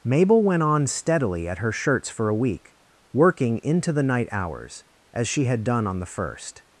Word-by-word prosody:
Mabel 185 - +5
went 180 -6 +2
on 150 -2 +2
steadily 95 - -1
at 90 +1 -6
her 110 +1 -2
shirts - - -1
for 110 - -3
a 105 - +1
week, 125 +2 -3 0.4
working 130 -6 +3
into 170 - 0
the 150 -1 +1
night 125 -3 0
hours, 95 -6 -8 0.3
as 120 -1 -2
she 140 +7 0
had 120 -3 -1
done 120 -1 0
on 95 -2 -4
the 90 - -7
first. - - -9
125 Hz, 195 wpm, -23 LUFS, 105-155 Hz, 0.4 s, Mabel